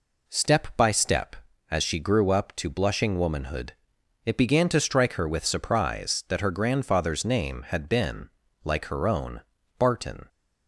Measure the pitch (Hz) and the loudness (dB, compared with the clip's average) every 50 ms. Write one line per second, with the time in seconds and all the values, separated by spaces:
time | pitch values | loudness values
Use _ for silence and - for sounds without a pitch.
0 | _ _ _ _ _ _ - - - - 147 151 - - - - 117 110 101 - | _ _ _ _ _ _ -4 -2 2 4 4 2 2 -4 2 4 4 4 4 2
1 | - - 82 64 - - - - - _ _ _ _ _ 80 78 - - - 82 | 2 2 2 0 0 -4 -14 -20 -20 _ _ _ _ _ -2 -2 -2 -2 -2 -4
2 | 73 - 101 110 101 92 95 98 104 - - - - 82 69 92 95 101 95 - | 0 2 4 4 4 4 2 2 0 -2 -10 -6 -6 -6 -2 0 0 0 2 0
3 | 117 107 95 87 87 82 78 71 67 67 76 65 60 - - _ _ _ _ _ | 0 0 0 0 0 0 0 -2 -6 -6 -6 -8 -8 -10 -14 _ _ _ _ _
4 | _ _ _ _ _ 113 110 - 127 110 143 156 175 180 - 156 - - - 135 | _ _ _ _ _ -4 2 2 2 4 4 4 4 4 2 0 0 2 2 2
5 | 127 123 - - 85 78 80 76 - - - 85 - - 117 113 92 65 55 - | 2 2 0 -2 -2 -2 -2 -2 -2 -2 -2 -2 -2 0 0 0 0 -2 -4 -6
6 | 90 - - - - _ 92 85 101 98 87 92 107 117 131 139 127 - 98 90 | -4 -4 -4 -4 -4 _ -4 -2 -2 -2 -2 0 0 0 0 -2 0 2 2 2
7 | 87 85 78 69 - 107 127 117 78 67 65 62 - - - 82 71 76 - 120 | 2 0 -2 -2 -2 0 0 0 -2 -4 -6 -8 -8 -6 -6 -6 -2 0 0 0
8 | 104 69 55 53 - - _ _ _ _ _ _ - 76 76 78 - - - 69 | 0 -2 -4 -8 -14 -16 _ _ _ _ _ _ -4 -2 -2 -2 -2 -6 -4 0
9 | 78 107 110 76 65 60 60 58 - _ _ _ _ _ _ _ 123 127 120 - | 0 0 0 0 -2 -6 -10 -12 -14 _ _ _ _ _ _ _ 2 2 2 0
10 | - - - - - - _ _ _ _ _ _ _ | -6 -10 -10 -12 -18 -20 _ _ _ _ _ _ _